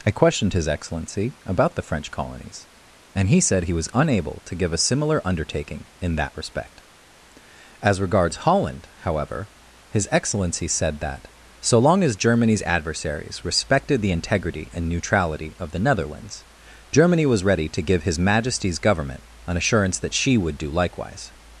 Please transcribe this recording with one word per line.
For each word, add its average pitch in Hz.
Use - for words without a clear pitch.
I 107
questioned 156
his 82
Excellency 82
about 123
the -
French -
colonies, -
and 98
he 165
said 95
he 85
was 80
unable 110
to -
give 85
a 85
similar 151
undertaking 78
in 87
that 73
respect. -
As 101
regards 87
Holland, 151
however, 76
his 104
Excellency 95
said 78
that, 69
so -
long 165
as 127
Germany's 113
adversaries 80
respected 135
the 101
integrity 85
and 85
neutrality 82
of 87
the 85
Netherlands, 90
Germany 160
was 110
ready 85
to -
give 87
His 85
Majesty's 104
Government 76
an 87
assurance 95
that -
she 135
would 80
do 73
likewise. -